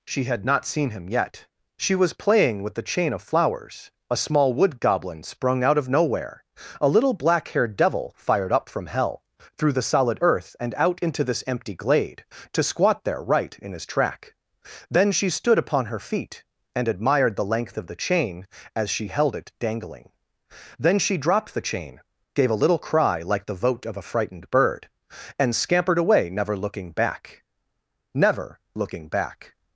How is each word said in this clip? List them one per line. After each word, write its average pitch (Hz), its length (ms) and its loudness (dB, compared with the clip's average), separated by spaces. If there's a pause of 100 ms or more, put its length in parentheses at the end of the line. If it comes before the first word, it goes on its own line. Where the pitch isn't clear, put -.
She - 200 -4
had 117 200 -2
not 135 220 0
seen 147 240 -2
him 92 200 -8
yet. - 360 -4 (320)
She - 160 -2
was 185 240 2
playing 143 460 2
with 104 100 -6
the - 80 -4
chain 160 320 -2
of 95 80 -6
flowers 127 720 -2 (180)
a 123 80 0
small 143 340 2
wood 139 280 0
goblin 92 420 0
sprung 127 420 -2
out 143 140 4
of 131 120 -2
nowhere, 131 540 0 (380)
a 147 60 4
little 240 260 4
black 165 360 0
haired 117 260 0
devil 110 420 0
fired 101 340 0
up 131 160 2
from 92 200 -6
hell 98 340 -2 (360)
through 151 160 2
the 123 100 0
solid 127 380 2
earth 131 380 0
and 120 140 -4
out 175 300 2
into 160 200 -2
this 123 220 -2
empty 117 300 -6
glade 113 500 0 (260)
to 151 120 0
squat 202 400 0
there 73 180 -4
right 107 380 0
in 98 140 -10
his 85 120 -10
track. - 480 -2 (560)
Then 190 220 4
she 190 180 0
stood 214 300 2
upon 139 260 -2
her 107 140 -6
feet, - 440 -6 (300)
and 123 140 0
admired 117 480 2
the 104 100 0
length 113 320 -4
of 98 80 -8
the - 100 -10
chain 98 520 -2 (280)
as 110 140 -2
she - 160 -4
held 117 300 0
it 85 240 -12
dangling. 98 520 -6 (680)
Then 170 180 2
she 185 220 0
dropped 175 340 0
the 117 80 -2
chain, 80 400 -8 (320)
gave 127 160 2
a 110 80 2
little 156 220 2
cry 113 420 0
like 98 240 -2
the 92 160 -6
vote 123 240 0
of 104 120 -6
a 95 100 -12
frightened 95 420 -4
bird, 127 400 2 (480)
and 123 180 2
scampered 175 440 2
away 170 320 2
never 101 260 -2
looking 95 340 -6
back. - 520 -2 (720)
Never 131 440 0 (140)
looking 95 340 -6
back. - 460 -4 (220)